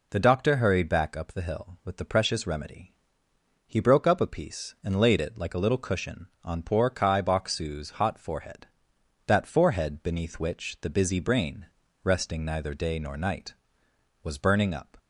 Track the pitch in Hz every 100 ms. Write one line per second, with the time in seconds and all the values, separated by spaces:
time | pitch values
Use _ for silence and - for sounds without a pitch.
0 | _ 101 123 131 151 139 113 92 82 85
1 | 78 78 78 - 82 76 - 90 - -
2 | - 113 107 113 - 78 71 - 87 _
3 | _ _ _ _ _ _ _ 110 120 143
4 | 170 180 - - 80 - - _ 101 95
5 | 120 92 76 - 85 87 101 131 - 92
6 | - - 92 _ - 85 82 104 123 -
7 | 101 95 95 92 - - 78 73 73 -
8 | 107 - - 78 - - - _ _ _
9 | _ _ - 104 - 156 175 95 76 76
10 | 87 85 85 - 80 - - - - 87
11 | 92 92 80 127 76 - 82 _ _ _
12 | 95 92 - 80 78 80 76 71 82 80
13 | 73 71 95 87 - - _ _ _ _
14 | _ _ 82 71 95 101 101 73 - -